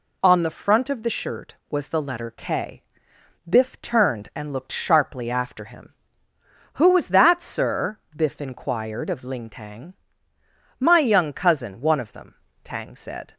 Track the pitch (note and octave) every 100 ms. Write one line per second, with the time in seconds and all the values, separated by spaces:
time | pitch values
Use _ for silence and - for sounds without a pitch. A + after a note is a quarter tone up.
0 | _ _ F#3+ F3+ E3 - - A3 B3+ B3+
1 | A3+ - D3 A2+ - - _ C#3+ C#3 D#3+
2 | C#3 A#2+ A#2 - - D3+ - - _ _
3 | _ _ _ _ - A3+ B3+ - - A#3
4 | F3 A2 - - D3+ C3+ - - - D#3+
5 | C3+ C3+ A#2 B2 B2 - G#2 G#2 - _
6 | _ _ _ _ _ _ _ - F4 F4+
7 | - F3 C#4 F4 - - B2+ G2 E3 G#3+
8 | _ D3+ D3+ - C3+ B2 - A#2 A2 A2
9 | E3+ C#3+ C3 B2+ A2+ - G#2+ G#2 D#3+ -
10 | _ _ _ _ _ _ _ _ C#4+ F4
11 | C4 G3+ D#3 - F#3 D#3 A2 G2 D3 D3+
12 | A2+ - G#2+ _ _ _ - A2+ A2 -
13 | - C2+ -